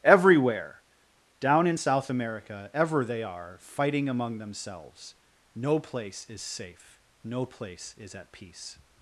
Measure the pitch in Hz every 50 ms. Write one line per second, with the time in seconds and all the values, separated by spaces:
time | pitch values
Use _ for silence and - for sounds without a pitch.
0 | - 139 190 190 180 190 175 147 127 123 110 98 80 73 - - _ _ _ _
1 | _ _ _ _ _ _ _ _ - 135 147 160 175 175 165 160 - 143 135 139
2 | 135 - 131 123 120 113 113 104 - - 107 101 101 104 - 147 165 160 156 147
3 | 123 110 120 113 113 101 90 87 87 87 90 - - - - - 143 143 143 143
4 | 143 135 127 120 120 117 113 107 110 104 98 - - 104 95 85 76 58 _ -
5 | - - - _ _ _ _ _ _ _ _ 113 120 143 156 156 151 - - 123
6 | 110 98 92 - - - 113 98 - - - - 104 90 85 - - - - _
7 | _ _ _ _ - 113 120 127 127 123 - - 117 95 90 - - - - -
8 | 110 95 - 98 82 _ - - 104 87 85 - - - - - - _ _ _